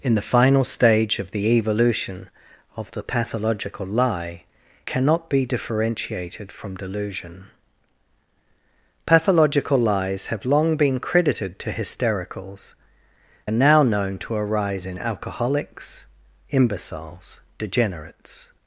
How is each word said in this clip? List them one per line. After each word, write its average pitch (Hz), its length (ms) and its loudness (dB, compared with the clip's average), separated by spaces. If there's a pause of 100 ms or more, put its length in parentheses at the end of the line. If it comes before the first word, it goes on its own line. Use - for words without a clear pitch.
In 123 120 4
the 107 120 -2
final 131 360 6
stage 110 560 4
of 95 100 -6
the 101 160 -2
evolution 110 840 2 (440)
of 110 160 -8
the 104 120 -8
pathological 110 840 -2
lie, 92 600 -2 (400)
cannot 147 440 0
be 135 160 2
differentiated 110 1040 -4
from 95 240 -10
delusion. 95 680 -8 (1600)
Pathological 156 720 4
lies 98 480 0
have 107 180 -6
long 151 320 2
been 139 240 0
credited 160 600 0
to 107 120 -6
hystericals, 98 1040 -4 (680)
are 110 120 0
now 147 260 6
known 101 360 2
to - 160 -6
arise 104 520 -2
in 92 100 -6
alcoholics, - 1120 -6 (420)
imbeciles, 90 920 -2 (180)
degenerates. 95 920 -4 (180)